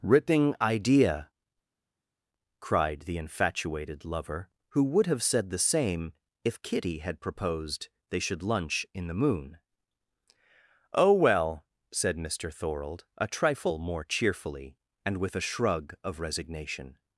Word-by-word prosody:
"Ripping 150 Hz, -2 st, +5 dB
idea!" 110 Hz, -, +4 dB, 1.3 s
cried 75 Hz, -2 st, +1 dB
the 85 Hz, +2 st, -6 dB
infatuated 80 Hz, -1 st, -3 dB
lover, 80 Hz, +1 st, -6 dB, 0.2 s
who 140 Hz, -2 st, +3 dB
would 200 Hz, +11 st, +4 dB
have 150 Hz, -8 st, 0 dB
said 110 Hz, -4 st, +3 dB
the 90 Hz, -1 st, -5 dB
same 90 Hz, -, +2 dB, 0.3 s
if -, -, -1 dB
Kitty 85 Hz, -3 st, -3 dB
had 80 Hz, -, -6 dB
proposed 80 Hz, -3 st, -4 dB, 0.2 s
they -, -, -2 dB
should -, -, -2 dB
lunch 95 Hz, -7 st, 0 dB
in 90 Hz, -3 st, -7 dB
the 85 Hz, +4 st, -5 dB
moon. 85 Hz, -, 0 dB, 1.3 s
"Oh, 190 Hz, +2 st, +7 dB
well," 80 Hz, -, +5 dB, 0.3 s
said -, -, +1 dB
Mister 80 Hz, -2 st, -4 dB
Thorold, 75 Hz, +2 st, -6 dB
a -, -, -1 dB
trifle 80 Hz, -, +1 dB
more 85 Hz, -1 st, -5 dB
cheerfully, 70 Hz, -2 st, -2 dB, 0.3 s
and 100 Hz, -1 st, 0 dB
with 95 Hz, 0 st, -3 dB
a -, -, -1 dB
shrug 75 Hz, -3 st, -1 dB
of -, -, -6 dB
resignation. 75 Hz, -5 st, -6 dB
85 Hz, 130 wpm, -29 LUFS, 75-110 Hz, 1.3 s, Oh